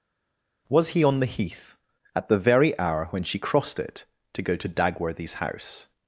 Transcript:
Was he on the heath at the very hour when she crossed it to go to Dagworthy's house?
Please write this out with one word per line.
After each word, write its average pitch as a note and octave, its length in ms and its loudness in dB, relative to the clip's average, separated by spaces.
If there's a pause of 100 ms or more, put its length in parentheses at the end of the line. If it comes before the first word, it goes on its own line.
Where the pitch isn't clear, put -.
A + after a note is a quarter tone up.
(680)
Was D#3+ 220 4
he E3+ 140 2
on C#3 160 4
the B2+ 60 2
heath - 500 -8 (400)
at F#2 100 -2
the G#2 120 4
very B2 380 4
hour E2 340 0
when F#2+ 120 -4
she - 160 -4
crossed - 420 -2
it - 280 -8 (260)
to - 100 -6
go F2+ 140 0
to F#2+ 120 -6
Dagworthy's E2+ 680 -2
house? - 540 -8 (200)